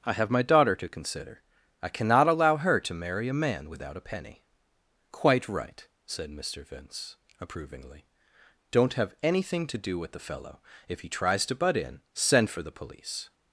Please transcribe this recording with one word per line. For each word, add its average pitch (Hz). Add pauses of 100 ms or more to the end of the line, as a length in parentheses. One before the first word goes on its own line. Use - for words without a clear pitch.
I 113
have 107
my 123
daughter 127
to 90
consider. - (420)
I 90
cannot 123
allow 160
her 147
to -
marry 90
a 139
man 92
without -
a -
penny.' - (680)
'Quite 131
right,' - (180)
said 78
Mister 71
Vince, - (240)
approvingly. 71 (640)
'Don't 123
have 107
anything 175
to 120
do 92
with 82
the -
fellow. 65 (260)
If 87
he 87
tries 98
to 131
butt 175
in, 69 (120)
send 117
for 85
the 78
police.' - (240)